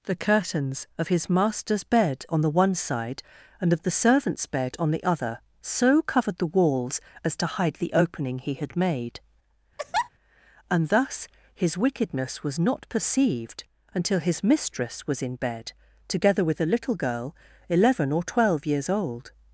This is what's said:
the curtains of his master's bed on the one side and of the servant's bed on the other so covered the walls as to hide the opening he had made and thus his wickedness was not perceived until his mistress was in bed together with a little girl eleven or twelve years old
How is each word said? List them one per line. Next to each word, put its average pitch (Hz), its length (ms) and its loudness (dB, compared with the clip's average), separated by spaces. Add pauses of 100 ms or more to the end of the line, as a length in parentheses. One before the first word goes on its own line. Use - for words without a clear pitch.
the 185 100 -2
curtains 170 720 0 (100)
of 170 120 -4
his 175 220 0
master's 202 540 0
bed 190 460 2
on 160 100 2
the 156 100 4
one 185 240 4
side 123 480 -4 (380)
and 175 140 4
of 160 80 0
the 185 100 -2
servant's 233 540 2
bed 131 340 -4
on 156 120 2
the 160 120 -2
other 143 380 -2 (200)
so 277 400 2
covered - 360 -2
the 170 160 -2
walls 135 480 2 (240)
as 160 120 -2
to 170 100 -2
hide 165 300 -2
the - 180 -4
opening 147 440 0
he 143 140 -6
had 143 240 -6
made 147 440 -2 (1500)
and 165 180 2
thus 247 400 0 (260)
his 170 220 -2
wickedness 175 640 -4
was 143 160 -4
not 165 300 -2
perceived 160 760 -2 (300)
until 185 260 0
his 160 220 -2
mistress - 640 -2
was 143 160 -2
in 127 140 -6
bed 117 380 -6 (340)
together 196 340 2
with 160 200 0
a 160 100 2
little 233 240 0
girl 123 400 -4 (320)
eleven 175 420 4
or 165 140 0
twelve 196 420 0
years 143 220 0
old 175 460 -4 (200)